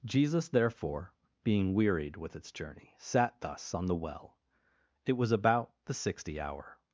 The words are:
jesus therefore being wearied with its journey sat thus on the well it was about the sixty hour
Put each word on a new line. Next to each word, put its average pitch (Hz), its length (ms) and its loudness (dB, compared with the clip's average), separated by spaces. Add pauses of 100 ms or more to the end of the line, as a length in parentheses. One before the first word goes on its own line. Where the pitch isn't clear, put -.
jesus 147 460 2
therefore 92 640 0 (300)
being 98 300 4
wearied 92 440 2
with 80 180 -10
its - 160 -14
journey - 480 -14
sat - 420 0
thus - 340 -8
on 90 120 -2
the 90 80 2
well 80 440 -8 (680)
it 131 80 0
was 120 180 2
about 117 400 2 (120)
the - 100 -6
sixty 78 460 -4
hour 71 400 -10 (140)